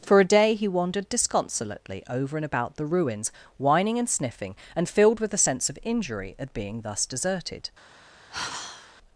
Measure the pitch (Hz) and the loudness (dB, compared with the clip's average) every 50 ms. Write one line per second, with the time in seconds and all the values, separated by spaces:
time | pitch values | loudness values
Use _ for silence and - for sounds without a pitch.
0 | - - 208 196 196 185 208 208 208 220 226 202 220 202 180 180 175 180 185 202 | 4 6 6 6 8 8 6 6 6 6 4 0 0 0 0 0 0 0 -2 -4
1 | 196 _ 240 233 - - - 196 - - - - 113 104 101 - _ - 95 95 | -4 _ -2 -2 0 2 0 -2 -2 0 -6 -8 -6 -6 -8 -12 _ -12 -12 -12
2 | - - 123 127 139 135 151 156 156 143 - 127 120 - - - 151 147 170 185 | -8 -6 -4 -4 -4 -4 -4 -6 -6 -2 -2 -2 -2 -4 -6 -6 -4 0 0 0
3 | 170 127 107 104 107 - - - - - _ - 127 139 151 170 196 214 233 240 | 0 0 -2 -4 -6 -8 -8 -10 -20 -20 _ -2 2 4 4 4 4 2 0 -2
4 | 240 233 - - - 117 - - 104 92 98 - - - - 165 175 - - 214 | -2 -2 -2 -2 -2 -4 -6 -8 -10 -12 -10 -16 -20 -8 -4 -2 -2 0 4 6
5 | 208 214 233 220 220 208 214 180 - 156 135 127 - - 160 - - 226 233 240 | 6 6 6 4 -2 -4 0 0 2 2 2 -2 -4 -6 -6 -6 -6 -2 -2 -2
6 | 196 147 110 101 95 95 - - 131 131 _ 117 101 98 107 117 110 107 101 - | -2 -4 -6 -6 -6 -10 -10 -10 -12 -8 _ -8 -8 -6 -8 -8 -8 -6 -4 -4
7 | - - 135 123 - 185 190 175 - - - - - - _ - - - - - | -4 -4 -4 -4 -2 -2 -2 -2 -6 -10 -12 -12 -12 -14 _ -16 -20 -20 -20 -20
8 | - - - - - - - - - - - - - - - - - - - - | -20 -20 -20 -20 -20 -12 -10 -8 -8 -8 -8 -10 -12 -14 -16 -18 -20 -20 -20 -20
9 | - _ _ | -20 _ _